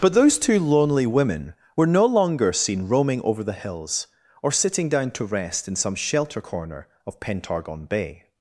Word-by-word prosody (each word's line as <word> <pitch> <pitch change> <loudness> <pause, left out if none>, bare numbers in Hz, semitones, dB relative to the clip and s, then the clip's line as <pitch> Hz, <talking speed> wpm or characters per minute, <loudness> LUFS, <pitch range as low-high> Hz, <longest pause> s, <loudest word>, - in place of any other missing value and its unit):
But 190 -1 +4
those 280 +5 +7
two 245 -8 +4
lonely 150 -5 +3
women 110 - 0 0.2
were 160 - +4
no 180 +6 +5
longer 180 - +2
seen 95 -2 0
roaming 130 +1 +1
over 110 0 -1
the 105 - -4
hills, 90 -5 -5 0.3
or 145 - -1
sitting 185 -2 +2
down 135 -4 0
to 120 - -6
rest 95 -4 -4
in 95 - -6
some 95 +1 -1
shelter 150 +3 -2
corner 80 -6 -10 0.2
of - - -11
Pentargon 80 -6 -7
Bay. - - -5
125 Hz, 180 wpm, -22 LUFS, 95-155 Hz, 0.3 s, those